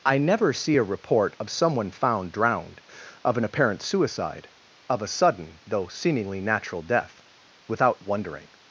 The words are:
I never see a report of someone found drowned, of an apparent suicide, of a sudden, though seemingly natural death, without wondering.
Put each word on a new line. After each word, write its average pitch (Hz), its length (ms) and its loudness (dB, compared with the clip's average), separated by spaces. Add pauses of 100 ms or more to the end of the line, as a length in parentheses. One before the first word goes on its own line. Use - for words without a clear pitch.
I 135 140 4
never 175 340 2
see 147 260 0
a 104 160 2
report 101 460 0
of 107 120 -8
someone 131 400 0
found 98 420 0
drowned, 90 480 -2 (420)
of 120 140 2
an 117 80 0
apparent 110 400 0
suicide, 110 640 -2 (400)
of 113 140 -2
a 101 60 -6
sudden, 90 580 0
though 98 220 -2
seemingly 101 520 -2
natural 95 440 -2
death, - 420 -2 (420)
without 113 360 0
wondering. 95 480 -6 (200)